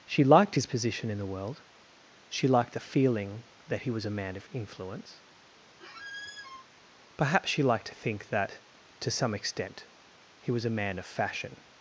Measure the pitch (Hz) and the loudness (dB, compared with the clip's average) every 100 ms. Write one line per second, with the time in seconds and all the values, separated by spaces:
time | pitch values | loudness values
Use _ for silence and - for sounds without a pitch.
0 | - - 135 156 208 147 - 120 117 - | 0 4 10 10 10 2 0 -2 -2 -2
1 | 113 104 98 95 98 147 - - - - | -4 -4 -4 -6 -6 -10 -18 -20 -20 -20
2 | - - - - 135 127 120 - - 143 | -20 -20 -10 0 4 6 4 -6 0 4
3 | 131 110 101 107 - - - 104 131 113 | 4 2 -4 -10 -14 -20 -6 -4 -2 -2
4 | 101 104 98 95 - 131 101 - 92 117 | -2 -4 -4 -8 -10 -10 -10 -10 -12 -12
5 | - - - - - - - - - - | -14 -20 -20 -20 -20 -20 -20 -20 -20 -16
6 | 831 831 831 855 855 1047 - - - - | -14 -12 -14 -16 -16 -18 -20 -20 -20 -20
7 | - - 143 - - - 135 113 - - | -20 -4 0 0 0 0 2 2 -2 -6
8 | 123 104 - 107 98 - - - - - | -6 -6 -4 -2 -2 -8 -20 -20 -20 -8
9 | - - 123 101 - - 95 - - - | -6 -2 -2 -2 -6 -6 -8 -10 -20 -20
10 | - - - - - 120 117 110 101 92 | -20 -20 -20 -10 -4 -2 0 0 -2 -4
11 | - - 101 - - - - - | -8 -2 -2 -2 -10 -14 -20 -20